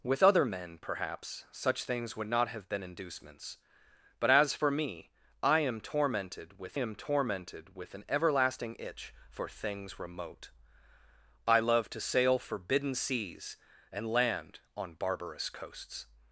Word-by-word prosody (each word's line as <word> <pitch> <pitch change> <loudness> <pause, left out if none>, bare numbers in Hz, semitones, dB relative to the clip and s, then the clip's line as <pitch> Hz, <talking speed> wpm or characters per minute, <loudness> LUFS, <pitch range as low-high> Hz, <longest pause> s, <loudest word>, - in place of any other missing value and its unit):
With 135 +4 +1
other 190 -5 +9
men, 90 -7 -6
perhaps, - - -5
such - - 0
things 120 -3 -4
would 110 -1 -4
not 120 +2 +3
have 110 -5 -9
been 100 - -3
inducements; 90 -1 -10 0.6
but - - +5
as 145 +2 +8
for 145 -1 +2
me, 140 - -3 0.3
I 155 +2 +6
am 130 -7 0
tormented 125 -8 -2
with - - -9
am 125 -6 -2
tormented 105 - -2
with 90 +1 -11
an 105 - -12
everlasting 130 -6 +2
itch - - -9 0.2
for - - -6
things 100 -4 -7
remote. 90 0 -10 1.0
I 115 0 +8
love 115 0 +3
to 110 - -7
sail 130 +3 +4
forbidden 135 +6 -1
seas, 120 -7 -2 0.4
and 110 +3 -4
land 120 -1 +1 0.2
on 85 - -6
barbarous 90 +1 -3
coasts. - - -10
115 Hz, 145 wpm, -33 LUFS, 95-135 Hz, 1.0 s, other